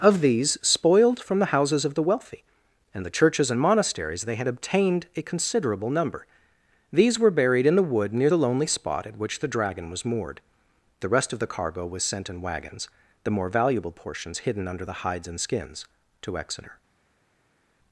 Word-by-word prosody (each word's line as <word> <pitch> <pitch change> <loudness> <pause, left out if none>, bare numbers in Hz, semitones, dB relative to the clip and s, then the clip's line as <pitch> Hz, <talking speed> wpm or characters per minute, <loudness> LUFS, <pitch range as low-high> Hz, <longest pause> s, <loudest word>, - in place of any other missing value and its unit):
Of 200 -2 +7
these, 135 +1 +3
spoiled 225 +9 +6
from 190 - -2
the 195 -5 +1
houses 145 +1 +2
of 150 - -2
the 160 - 0
wealthy, 200 +9 -2 0.5
and - - -9
the - - -9
churches 155 -4 +3
and 120 +1 0
monasteries, 195 - +1
they 115 +1 -5
had 125 +3 -4
obtained 180 +8 0
a 160 - -4
considerable 160 - -2
number. 165 +3 -2 0.7
These 225 +9 +4
were 225 -1 +7
buried 125 -6 +3
in 155 - +6
the 200 - +6
wood 110 - -1
near 130 +6 +2
the 175 - +4
lonely 135 +1 +1
spot 105 - -2
at 110 +1 -16
which 105 0 -5
the 150 - -3
Dragon 95 -8 -4
was 90 - -7
moored, 115 -6 -5 0.6
the - - -4
rest - - +2
of - - -7
the - - -1
cargo 90 - -6
was 90 +1 -6
sent 100 0 -2
in 90 -2 -11
wagons 90 -2 -8 0.4
the 115 - -2
more 95 -3 -2
valuable 115 -3 0
portions - - -9
hidden 100 -3 -4
under 90 0 -8
the 95 0 -10
hides 90 -1 -5
and 85 0 -8
skins - - -5 0.3
to - - -8
Exeter. - - -9
125 Hz, 190 wpm, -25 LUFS, 100-170 Hz, 0.7 s, Of